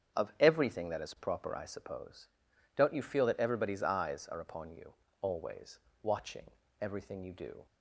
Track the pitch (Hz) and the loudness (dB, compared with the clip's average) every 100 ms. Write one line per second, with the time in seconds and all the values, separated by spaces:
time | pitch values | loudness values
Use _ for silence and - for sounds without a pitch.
0 | _ - 104 - 151 160 127 92 85 80 | _ -2 -2 8 8 8 0 0 -4 -4
1 | 78 - - 87 - - 76 - - - | -6 -6 -4 -2 -4 -6 -8 -12 -10 -10
2 | - - - _ _ _ _ - 143 151 | -10 -18 -20 _ _ _ _ 4 4 4
3 | - 143 120 - 117 117 104 98 78 95 | -2 2 4 4 0 2 0 0 0 0
4 | 80 71 - 82 82 82 82 82 78 - | -2 -4 -8 -10 -8 -10 -10 -14 -18 -20
5 | _ _ 98 85 78 50 - - _ _ | _ _ -2 -2 -6 -10 -14 -20 _ _
6 | 107 104 - - - _ _ _ 104 101 | 0 0 -2 -12 -14 _ _ _ -6 -4
7 | - 98 92 90 82 - - _ | -6 -10 -8 -8 -10 -10 -18 _